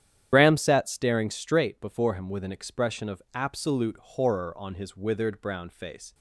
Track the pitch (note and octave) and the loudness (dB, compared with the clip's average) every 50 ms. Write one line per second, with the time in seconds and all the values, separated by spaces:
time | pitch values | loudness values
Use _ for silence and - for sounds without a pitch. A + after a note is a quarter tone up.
0 | _ _ _ _ _ _ - C3+ D3 D#3 D#3+ C#3+ - - C#3+ C3 - - - - | _ _ _ _ _ _ 6 8 8 8 8 6 4 4 4 4 2 -2 -6 -2
1 | - B2 A#2 A2+ A2 G#2 - - - - D#3 E3 D3 G2+ - _ - G#2 _ - | 0 0 2 2 0 -2 -6 -10 -4 0 2 2 2 0 -4 _ -14 -10 _ 0
2 | A#2+ A#2 G2 F#2 F#2 F#2+ G2 G2+ F#2 F#2+ G2 - - - _ - A#2+ A#2 - - | 0 0 0 -2 -6 -6 -6 -6 -6 -8 -10 -10 -12 -12 _ -2 -2 -2 -2 -6
3 | A2 G#2+ G2 - - _ - B2+ C3+ C#3 - - - D#3+ C#3+ B2 A#2 A2 - - | -8 -8 -8 -10 -12 _ -6 -6 -6 -6 -6 -6 -4 -2 0 0 0 -2 -4 -8
4 | _ - - - C3 B2 G#2 F#2 F2+ E2+ - - G2 F#2+ F#2 F2+ G2 F#2 - F#2+ | _ -12 -4 0 2 2 2 0 -4 -6 -8 -10 -10 -10 -8 -8 -10 -12 -10 -6
5 | F#2+ A2 A2 G2 A2+ A2 G2 - - G2+ G2 F2+ F2 E2+ _ - F#2+ E2 D2 - | -2 -2 -2 0 -2 -4 -4 -4 -6 -6 -6 -6 -10 -12 _ -12 -12 -12 -12 -14
6 | - - _ _ | -20 -20 _ _